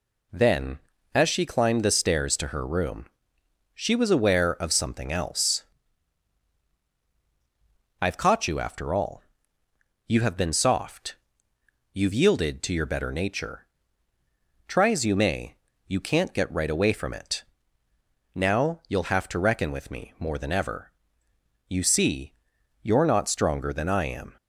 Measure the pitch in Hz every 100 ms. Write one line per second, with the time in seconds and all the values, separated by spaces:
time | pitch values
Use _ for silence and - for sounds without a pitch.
0 | _ _ _ 87 117 76 65 69 _ _
1 | _ 131 165 - 170 - 117 117 110 -
2 | - 80 71 - 73 78 65 85 76 53
3 | - _ _ _ _ _ _ - - 233
4 | 226 165 104 90 87 - 82 - 69 -
5 | 65 87 71 - - - _ _ _ _
6 | _ _ _ _ _ _ _ _ _ _
7 | _ _ _ _ _ _ _ _ _ _
8 | 92 - 180 220 - 71 58 - 69 95
9 | - - _ _ _ _ _ _ _ _
10 | - 113 117 90 87 78 131 110 - -
11 | - - _ _ _ _ _ _ _ 95
12 | 98 107 190 165 78 69 - 85 73 71
13 | 65 71 98 - - - _ _ _ _
14 | _ _ _ _ _ _ - - 214 196
15 | 113 98 101 65 60 _ _ _ _ 95
16 | - 151 185 - - 80 78 78 107 -
17 | 69 55 - - _ _ _ _ _ _
18 | _ _ _ 90 95 107 151 165 _ 95
19 | 82 95 - 87 101 - 80 69 - 62
20 | - _ 78 71 69 95 - 53 - _
21 | _ _ _ _ _ _ _ 92 90 -
22 | 165 69 67 _ _ _ _ _ 120 117
23 | 165 104 - - 90 71 71 69 80 98
24 | 73 62 - -